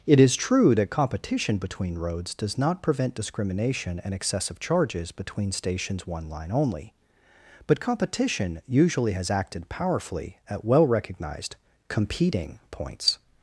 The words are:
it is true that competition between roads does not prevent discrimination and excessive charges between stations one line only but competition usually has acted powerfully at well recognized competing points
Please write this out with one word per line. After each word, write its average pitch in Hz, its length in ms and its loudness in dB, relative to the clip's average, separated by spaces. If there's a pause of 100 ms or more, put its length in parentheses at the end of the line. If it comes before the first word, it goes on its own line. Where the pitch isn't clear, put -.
it 147 120 8
is 135 160 8
true 240 400 4
that 101 140 2
competition - 680 -2
between 90 400 -6
roads 85 360 -4
does - 240 -6
not 160 240 0
prevent 131 320 0
discrimination 101 920 -4
and 98 100 -4
excessive - 460 -4
charges 123 520 0
between 98 400 -6
stations 92 580 -4
one 82 220 -8
line 78 220 -8
only 113 420 -2 (760)
but 147 140 4
competition 196 840 -2
usually 127 480 2
has 92 160 -2
acted 95 380 -2
powerfully 117 720 -6 (100)
at 95 140 -6
well 135 240 6
recognized 95 680 -4 (320)
competing 107 680 -2 (120)
points - 480 -4 (240)